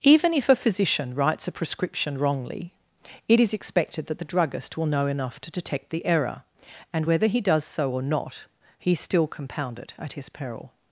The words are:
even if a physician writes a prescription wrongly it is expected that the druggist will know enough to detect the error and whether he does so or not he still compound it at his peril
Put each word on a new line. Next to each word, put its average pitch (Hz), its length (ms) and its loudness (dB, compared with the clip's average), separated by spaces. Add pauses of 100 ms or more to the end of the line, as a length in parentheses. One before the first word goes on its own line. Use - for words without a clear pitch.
even 311 300 6
if 294 160 0
a 262 60 8
physician 185 580 0
writes 139 340 0
a 185 40 -4
prescription - 640 -4
wrongly 139 560 -2 (540)
it 226 120 8
is 233 140 2
expected - 540 -2
that 156 120 -4
the 170 80 -6
druggist 147 520 -2
will 160 80 -2
know 143 220 0
enough 139 340 -4
to - 100 -12
detect - 380 -6
the 165 160 -6
error 147 380 0 (500)
and 160 120 0
whether 165 220 4
he 208 140 2
does 160 240 2
so 139 280 -2
or 127 100 -2
not - 440 -4 (320)
he 180 160 2
still 165 320 2
compound 135 520 -8
it - 200 -14
at 147 140 -8
his - 180 -10
peril 127 420 -10 (200)